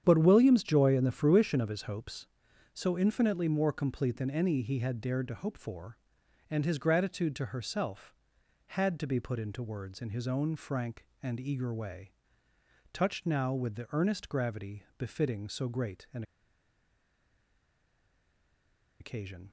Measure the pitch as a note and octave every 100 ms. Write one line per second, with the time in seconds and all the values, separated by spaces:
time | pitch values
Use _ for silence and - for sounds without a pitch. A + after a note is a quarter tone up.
0 | - D#3+ D#3+ G#3 C4 A#3+ - D3+ C3+ C3+
1 | B2+ - D3 F#3+ A3 C3+ A2 G#2 - G#2
2 | - - - _ _ _ _ - F#3 F3
3 | G3 - A3+ F3+ E3 D3+ D3+ - C#3 -
4 | C3 A#2 C3 D3 F#3 C#3+ A2 C3+ B2+ A#2+
5 | B2 B2+ B2 A2+ - - - F2+ F#2 -
6 | _ _ _ _ _ D3+ D3 D3 D#3+ E3
7 | F#3+ - E3 C3+ B2+ B2+ - G#3 C#3 F#2+
8 | - _ _ _ _ _ _ - G3 E3
9 | C#3 B2+ - A#2+ G#2+ G2+ A2+ G#2 F#2+ G2
10 | A#2 A2 A#2+ C3 D3+ D#3 - C3+ A#2+ -
11 | _ _ C3 A#2+ C3+ C3+ B2 A2+ G#2 F2
12 | G2 _ _ _ _ _ _ _ _ -
13 | G3 - F3 D3 C3 C3 B2 G#2 A#2+ D3
14 | F#3+ G3+ - C#3 A#2+ G#2 G2 G2+ _ _
15 | A#2+ - C#3+ G#2+ G#2 - B2+ A#2+ A#2 F#2
16 | - B2 A2 _ _ _ _ _ _ _
17 | _ _ _ _ _ _ _ _ _ _
18 | _ _ _ _ _ _ _ _ _ _
19 | - A#2 G2 F#2 G2